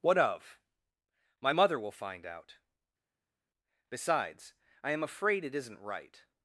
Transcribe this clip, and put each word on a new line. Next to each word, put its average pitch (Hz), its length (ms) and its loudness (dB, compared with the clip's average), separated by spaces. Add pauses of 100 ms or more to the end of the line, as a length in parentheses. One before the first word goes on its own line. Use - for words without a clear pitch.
"What 180 160 6
of?" 110 420 0 (800)
"My 135 140 2
mother 170 260 6
will 104 140 -6
find 92 320 -10
out; 85 340 -14 (1300)
besides, 127 640 -4 (280)
I 143 100 -2
am 156 120 0
afraid 196 400 -2
it 135 100 -6
isn't 120 240 -6
right." 98 460 -10 (200)